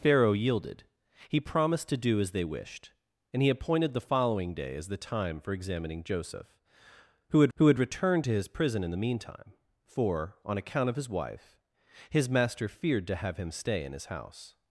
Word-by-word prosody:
Pharaoh 140 -7 +7
yielded, 110 +2 -1 0.4
he 150 - +3
promised 160 +2 +1
to 145 - +1
do 120 -4 +2
as 100 -3 0
they 90 -2 -1
wished, 80 -2 -9 0.4
and 130 +2 +1
he 140 - +7
appointed 160 +3 +1
the 125 - -1
following 110 -11 +1
day 65 -3 -6
as 75 +4 -8
the 100 0 -5
time 95 -10 -4
for 100 +7 -5
examining 85 -4 -6
Joseph, - - -7 0.7
who 155 - +7
had 145 - +7
who 155 - +8
had 140 -3 +8
returned 165 +6 +2
to 120 - +1
his 100 -2 -1
prison 125 - 0
in 85 - -4
the 85 - -4
meantime, 115 +1 -5 0.3
for, 80 +5 -2
on 105 0 -2
account 125 +6 -1
of 120 - -3
his 145 -4 -4
wife, 90 -4 -7 0.5
his 145 -5 +2
master 120 -3 +2
feared 105 - -1
to 95 - -1
have 90 -1 -5
him 85 -4 -7
stay - - -2
in 70 - -10
his 70 - -10
house. - - -12
110 Hz, 195 wpm, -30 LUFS, 90-135 Hz, 0.7 s, who